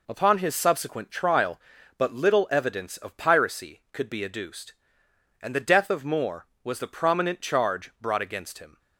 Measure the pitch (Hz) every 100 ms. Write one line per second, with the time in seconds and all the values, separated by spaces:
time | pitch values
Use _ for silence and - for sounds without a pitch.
0 | - - 196 208 180 - 170 165 - 120
1 | 104 - 180 156 95 85 _ - _ _
2 | 127 120 175 208 185 143 123 98 92 -
3 | 107 - 160 165 110 - 80 - _ -
4 | - 110 98 107 90 - - _ _ _
5 | _ _ _ _ 120 131 113 185 196 175
6 | 139 156 117 85 - _ 123 123 131 -
7 | 165 170 175 180 - 139 110 92 - _
8 | 113 107 101 104 85 - 76 _ _